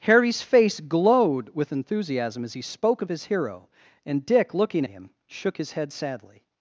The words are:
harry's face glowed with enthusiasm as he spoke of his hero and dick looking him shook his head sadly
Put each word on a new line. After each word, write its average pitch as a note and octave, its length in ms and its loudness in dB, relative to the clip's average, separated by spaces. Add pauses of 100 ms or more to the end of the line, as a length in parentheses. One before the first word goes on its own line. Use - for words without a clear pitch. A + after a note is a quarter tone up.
harry's A#3+ 400 4
face A3+ 380 4
glowed D#3+ 720 2
with D3 180 -4
enthusiasm C3 720 -4
as A#2 100 -10
he B2+ 80 -10
spoke A3+ 420 -2
of F3 60 -6
his E3 160 -8
hero A2+ 440 -4 (340)
and C#3+ 220 -4
dick A3+ 260 2
looking F3+ 360 0
him G2 220 -18 (160)
shook - 320 -6
his D#3 140 -8
head D3 220 -6
sadly G#2+ 540 -12 (140)